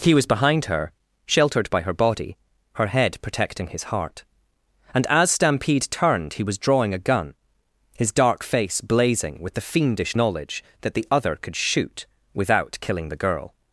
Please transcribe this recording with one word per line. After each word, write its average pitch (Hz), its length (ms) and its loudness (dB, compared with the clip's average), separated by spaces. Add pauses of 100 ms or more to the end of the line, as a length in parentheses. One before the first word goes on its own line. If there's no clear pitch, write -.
He 165 140 6
was 139 100 6
behind 139 400 2
her, 78 260 -4 (360)
sheltered 143 420 2
by 92 120 0
her 90 120 -4
body, 107 420 0 (380)
her 110 140 -2
head 117 340 0
protecting - 460 -4
his - 160 -10
heart, 92 400 -6 (720)
and 127 120 2
as 170 220 4
Stampede 143 640 2
turned 101 420 0
he 113 100 -6
was 98 140 -4
drawing 127 340 2
a 95 60 -4
gun, 95 380 0 (600)
his 113 160 0
dark 123 320 2
face 113 380 -2
blazing 113 580 0
with 85 140 -10
the 113 80 -6
fiendish 120 560 0
knowledge 98 480 -2 (200)
that - 120 -6
the 113 160 -2
other 131 240 2
could - 220 -10
shoot - 500 -4 (260)
without 101 460 0
killing 85 300 -4
the 76 80 -8
girl. 80 380 -2 (180)